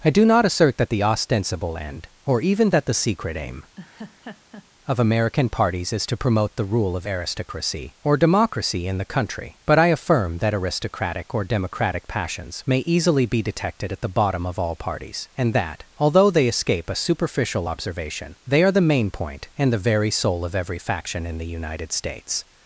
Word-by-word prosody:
I 155 - +6
do 205 +7 +6
not 230 +1 +7
assert 165 -8 +4
that - - +1
the 110 -3 0
ostensible 95 -6 0
end, 75 +2 -11 0.2
or 130 -4 +2
even 200 +6 +3
that 160 -7 +3
the 125 - 0
secret 105 -7 -1
aim, 65 -5 -10 1.2
of 135 -3 -1
American 115 +3 +2
parties 90 -2 -1
is 105 -4 -1
to - - -2
promote 110 -4 +1
the 110 - -2
rule 100 -3 0
of 90 +3 -7
aristocracy 90 -4 -5
or 145 0 +4
democracy 165 - +3
in 95 0 -3
the 95 - -4
country; - - -4
but 150 0 +5
I 165 - +8
affirm 100 - +2
that 105 -1 +1
aristocratic 95 -3 -4
or 105 -3 -1
democratic 95 -4 -2
passions - - -6
may 130 0 +2
easily 170 -3 +3
be 120 -2 0
detected - - -6
at - - -13
the 95 - -5
bottom 95 -4 +1
of 90 +1 -5
all 85 -2 -3
parties, - - -8
and 120 -4 0
that, 80 -6 -2
although 185 +7 +6
they 155 -9 +4
escape 90 -7 0
a - - -4
superficial - - -1
observation, - - -7
they 145 +6 +5
are 195 - +6
the 200 0 +4
main 140 - +3
point 70 -6 -9
and 140 -3 +2
the 110 -5 -2
very 105 -2 +3
soul 90 -4 0
of 85 - -7
every 90 -2 -4
faction 85 -1 -5
in 80 -1 -8
the 80 0 -8
United 80 -2 -8
States. - - -3
110 Hz, 190 wpm, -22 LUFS, 90-145 Hz, 1.2 s, I